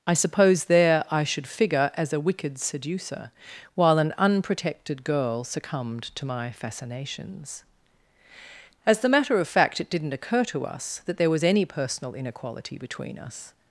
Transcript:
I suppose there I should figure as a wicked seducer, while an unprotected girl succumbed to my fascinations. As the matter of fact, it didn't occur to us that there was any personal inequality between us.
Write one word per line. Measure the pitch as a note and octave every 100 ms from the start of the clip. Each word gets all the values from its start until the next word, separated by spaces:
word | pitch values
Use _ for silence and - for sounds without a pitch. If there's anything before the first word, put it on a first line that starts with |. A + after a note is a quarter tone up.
| -
I |
suppose | F3 F3+ - G3 F3+
there | - E3+ E3+ D#3+ -
I | D#3
should | D3 -
figure | C3 - G#3+ C#3+ C#3
as | - D3+
a | D3+
wicked | D#3 F#3 D3 C3+
seducer, | - C#3+ C3+ F#3 - - A2+ _ - - -
while | - E3+ D#3
an | D#3 -
unprotected | G3 G3+ - F#3+ E3+ - - C3+
girl | C3 D3 B2+ A#2
succumbed | B2 D#3 - C#3+ A#2+ A#2 -
to | -
my | C3+ B2 A#2+
fascinations. | A#2 A#2+ - B2 B2 C3+ - - F#3+ D3 - _ _ _ _ _ _ _ - - - - _
As | - G#3+
the | B3+
matter | C#4 C#4 G#3+
of | E3
fact, | F#3+ D#3+ -
it | F3
didn't | E3+ D3+
occur | C3+ - A#3+
to | A#3+ D3
us | - - - -
that | - E3+
there | E3
was | D#3+
any | E3+ G#3
personal | F3+ - C3+ - C3
inequality | B2+ B2+ - B2 - - -
between | B2+ - - -
us. | - - - _ _